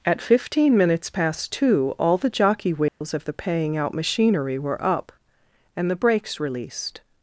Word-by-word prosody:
At 170 -1 +1
fifteen 260 +3 +3
minutes 170 -4 +2
past 160 -3 -2
two 210 - +2
all 170 +2 +3
the 265 - 0
jockey 200 -4 +1
wheels 150 0 -3
of 155 -1 -4
the 150 - -5
paying 160 -2 -3
out 145 -1 -2
machinery 160 - +1
were 140 +1 -5
up, - - -1 0.6
and 175 +1 -1
the 180 - -3
brakes 225 -5 +1
released. 130 -5 -6
170 Hz, 165 wpm, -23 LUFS, 150-210 Hz, 0.6 s, fifteen